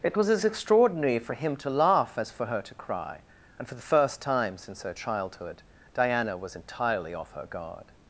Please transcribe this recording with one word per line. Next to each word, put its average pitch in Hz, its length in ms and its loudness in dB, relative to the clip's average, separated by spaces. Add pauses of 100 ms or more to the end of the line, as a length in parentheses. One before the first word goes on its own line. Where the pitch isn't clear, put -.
It 175 140 0
was 208 140 4
as 208 140 4
extraordinary 202 760 4
for 120 140 -6
him 143 240 -2
to 143 120 -6
laugh 147 480 4
as 110 140 -4
for 117 140 -4
her 107 160 -4
to - 120 -16
cry, - 480 -8 (360)
and 127 100 -10
for - 60 -12
the 120 80 -16
first 143 420 2
time 120 360 0
since - 260 -14
her 90 100 -6
childhood 92 680 -6 (320)
Diana 120 420 0
was 90 200 -10
entirely 90 580 -4
off 80 180 -10
her 76 140 -10
guard. 87 460 -12 (180)